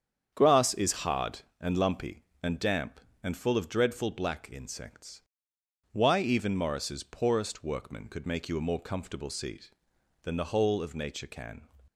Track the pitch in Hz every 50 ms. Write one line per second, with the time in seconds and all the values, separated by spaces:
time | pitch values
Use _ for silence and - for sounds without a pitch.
0 | _ _ _ _ _ _ _ - 139 156 143 131 123 - - - 101 87 - -
1 | - 87 71 65 62 58 - - - _ _ _ - 90 90 90 95 95 92 -
2 | - 60 - - _ _ _ _ - 87 85 80 - 104 98 85 69 58 - -
3 | - _ _ _ - 92 85 - - 123 123 113 87 - - 110 120 123 117 -
4 | 123 110 - - 90 85 80 73 - - 60 67 64 - - - 58 - - -
5 | - - - - _ _ _ _ _ _ _ _ _ _ _ _ _ _ - 101
6 | 113 135 165 196 180 120 123 113 98 101 98 92 87 78 73 69 - - 73 67
7 | - _ - - 120 120 117 110 104 - - - - 78 71 64 - - - 55
8 | 52 58 - 85 73 85 85 82 - - 85 78 78 85 85 80 - - 98 95
9 | 87 - - 71 73 69 - - - 65 52 - - - _ _ _ _ _ _
10 | _ _ _ _ _ 85 85 85 82 - - 110 107 107 104 98 82 80 76 78
11 | 76 73 - - - - - - 62 57 55 - - _ _ - - - _